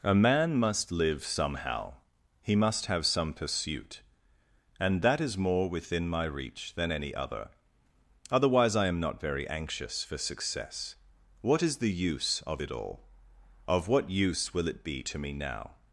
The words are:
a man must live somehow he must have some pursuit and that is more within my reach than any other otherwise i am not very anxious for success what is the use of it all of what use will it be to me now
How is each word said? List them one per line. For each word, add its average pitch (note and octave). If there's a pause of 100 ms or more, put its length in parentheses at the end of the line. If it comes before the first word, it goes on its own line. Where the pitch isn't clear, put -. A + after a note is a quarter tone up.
a G2
man C#3+
must A2
live D#2+
somehow C2+ (480)
he G#2
must G#2+
have E2+
some D#2+
pursuit - (800)
and F#2+
that C#3
is B2
more F#2
within E2+
my E2
reach C#2
than E2+
any C#2+
other A#1+ (840)
otherwise B2+
i G#2
am F2
not E2
very C#2+
anxious -
for -
success - (460)
what D3
is D#3+
the A2+
use F2
of D2
it C2
all G#1 (680)
of F2+
what B2+
use F#2+
will E2+
it -
be C#2+
to -
me C#2+
now C#2 (180)